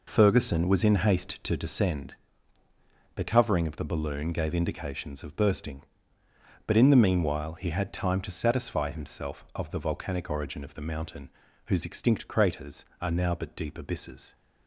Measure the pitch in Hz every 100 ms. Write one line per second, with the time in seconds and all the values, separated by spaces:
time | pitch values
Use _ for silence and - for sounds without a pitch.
0 | - - 104 113 - 82 87 95 107 101
1 | 101 92 - - - 80 - - 98 73
2 | 71 - _ _ _ _ _ _ _ _
3 | _ - 87 117 113 92 82 - 78 80
4 | 78 71 78 82 78 85 85 - 76 69
5 | - 71 78 - 104 92 - 69 - _
6 | _ _ _ _ - - - 107 135 135
7 | 101 90 78 76 78 80 92 82 98 -
8 | 95 92 92 - 117 123 - 80 73 73
9 | 73 - 71 - - - 80 85 78 76
10 | - 90 - 76 73 76 69 - 78 80
11 | 78 69 67 _ _ _ - 92 85 -
12 | - 110 - - 98 - 71 - - _
13 | 87 87 90 85 76 - 78 78 71 82
14 | - 64 - _ _ _